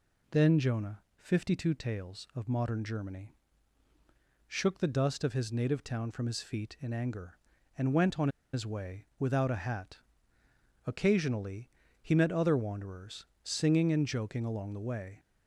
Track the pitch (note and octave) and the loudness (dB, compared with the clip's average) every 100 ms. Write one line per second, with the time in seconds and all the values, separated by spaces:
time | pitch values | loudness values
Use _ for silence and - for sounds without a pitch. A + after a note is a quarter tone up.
0 | _ _ _ D3+ D#3 D#3+ C3 A#2 G#2 G#2+ | _ _ _ 6 6 6 4 0 -4 -8
1 | _ _ - F3+ - F3+ E3 D#3 A#2+ G#2 | _ _ 0 0 2 0 0 0 -2 -4
2 | F#2 F#2+ - B2 G#2+ A#2+ A#2 A2+ G#2+ A2 | -6 -14 -12 -8 -2 0 0 -2 -4 -6
3 | G2 F#2+ G2+ _ _ _ _ _ _ _ | -6 -10 -14 _ _ _ _ _ _ _
4 | _ _ _ _ _ - F#3+ F#3 F3 C3 | _ _ _ _ _ -2 -2 0 0 2
5 | C#3 - C#3+ B2 A2+ A#2 B2 C#3+ - A#2 | 0 0 -2 -2 -2 -2 0 -2 -4 -4
6 | A2+ - A#2+ A#2 - A2 G#2+ - B2 A#2 | -4 -4 -4 -4 -6 -8 -8 -8 -6 -4
7 | B2 G#2 F2 - _ _ _ - C3 D3 | -4 -6 -10 -18 _ _ _ -2 2 4
8 | F#3 E3 C#3+ - _ B2+ A2 G#2+ F#2 G2 | 4 2 -2 -2 _ -6 -4 -6 -8 -12
9 | - _ C3+ C3+ C3 A2 G2 A2 F#2 - | -16 _ 0 2 2 0 -4 -6 -8 -20
10 | _ _ _ _ _ _ _ _ - - | _ _ _ _ _ _ _ _ -8 0
11 | F#3+ G#3 D3 A2+ G2 G2 A#2+ _ _ _ | 4 4 2 -2 -4 -10 -14 _ _ _
12 | - D#3+ E3 E3+ E3+ C#3+ G#2+ G2+ G2 F#2 | 2 4 6 4 4 2 0 -6 -8 -12
13 | G2 - - _ - - D#3 D#3+ E3 D3+ | -14 -16 -18 _ -10 0 4 6 4 2
14 | C#3+ B2 G#2+ A#2+ A#2 A2 G2+ G2+ A2+ A#2 | 2 -2 -4 -4 -4 -4 -6 -6 -6 -6
15 | F#2+ G#2 _ _ | -8 -14 _ _